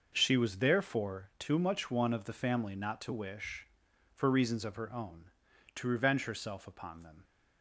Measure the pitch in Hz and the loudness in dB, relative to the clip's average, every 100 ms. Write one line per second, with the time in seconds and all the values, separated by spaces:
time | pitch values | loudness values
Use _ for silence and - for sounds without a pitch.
0 | _ - - 131 117 95 131 190 180 117 | _ 0 4 4 4 2 4 4 2 -2
1 | 101 95 98 _ - 151 180 202 - 120 | -2 -6 -12 _ -2 0 2 -2 -2 2
2 | 120 117 104 - 127 123 107 98 104 110 | 2 0 -4 -4 0 0 -2 -4 -6 -6
3 | - 110 98 104 - - - _ _ _ | -8 -6 -6 -8 -10 -10 -16 _ _ _
4 | _ _ 139 131 117 113 107 98 107 120 | _ _ 4 4 4 0 -4 -6 -8 -6
5 | 113 82 85 _ _ _ - - 123 120 | -8 -12 -20 _ _ _ -18 -6 -2 4
6 | 131 135 - 110 110 98 - - 90 82 | 4 4 -2 -6 -6 -8 -12 -12 -12 -12
7 | 82 85 92 _ _ _ | -18 -20 -20 _ _ _